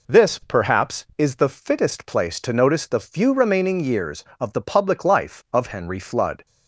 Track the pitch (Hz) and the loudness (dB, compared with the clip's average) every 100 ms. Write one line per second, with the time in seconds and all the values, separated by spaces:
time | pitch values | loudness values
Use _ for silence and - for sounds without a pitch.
0 | - 170 202 - - 123 104 110 120 - | 6 4 4 0 0 0 4 2 2 -6
1 | - - 147 127 139 - - 285 180 - | -12 -2 -2 2 -2 -2 -4 0 0 -4
2 | - 117 87 - - 117 131 156 - 117 | -4 -2 -2 -6 -4 2 2 2 -2 -6
3 | - 156 247 269 226 190 185 185 139 113 | -4 -2 0 2 0 0 0 -2 -2 -2
4 | 80 73 - _ 117 120 - 202 196 180 | -4 -10 -18 _ -6 -6 0 0 0 -2
5 | 170 180 73 - _ 120 123 101 87 95 | 2 0 0 -14 _ -4 -2 -10 -8 -10
6 | - 120 92 71 _ _ | -6 -2 -2 -4 _ _